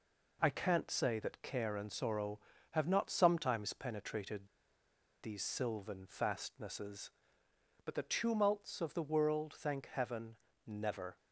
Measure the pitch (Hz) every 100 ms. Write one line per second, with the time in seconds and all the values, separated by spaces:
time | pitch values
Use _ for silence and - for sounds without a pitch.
0 | _ _ _ _ 151 - - 170 - -
1 | 127 110 - - - 127 113 104 104 -
2 | 120 107 104 104 - - _ 160 147 190
3 | - - 175 170 135 113 104 - 127 107
4 | - 110 98 104 98 _ _ _ _ _
5 | _ _ 113 101 - - 123 110 98 95
6 | 95 - 110 101 - - 104 - 104 101
7 | - _ _ _ _ _ _ _ - 151
8 | - - 233 220 202 208 - - 160 -
9 | 143 156 151 151 156 - 151 139 - -
10 | 120 117 113 117 _ _ - 104 107 104
11 | 92 - _